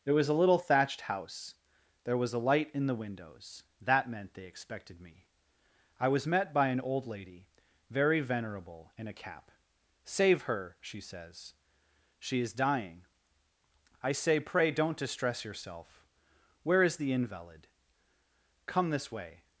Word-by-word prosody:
It 140 - +2
was 150 0 +3
a - - +4
little 180 +3 +6
thatched 140 -5 +2
house. 95 -1 -8 0.5
There 120 0 0
was 125 -1 -2
a 120 - -1
light 145 +5 +2
in 140 -1 -1
the 130 - 0
windows; 95 -8 -13 0.2
that 130 0 +3
meant 100 -5 -11
they 95 0 -15
expected 85 -1 -14
me. 90 0 -23 0.7
I 130 - +2
was 135 +1 +1
met 185 +3 0
by 140 -2 +4
an 130 0 -1
old 130 +1 -3
lady, 95 -5 -13 0.4
very 145 +5 +3
venerable, 105 - -6
in 110 -1 -10
a 105 - -10
cap. - - -15 0.5
'Save 190 -2 +4
her!' 95 -7 -5
she 105 - -11
says; 85 -9 -15 0.6
'she 130 - -3
is 120 -2 -3
dying.' 115 -10 -2 1.0
I 130 +2 -1
say, 155 +2 +2
'Pray 160 +2 +2
don't 155 +1 0
distress 125 -2 -3
yourself 85 -5 -13 0.6
Where 180 +4 +5
is 170 -2 +3
the 140 -4 -2
invalid?' 85 -10 -6 1.0
'Come 180 -2 0
this 140 -3 -4
way.' 85 -6 -12
125 Hz, 155 wpm, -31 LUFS, 95-145 Hz, 1.0 s, little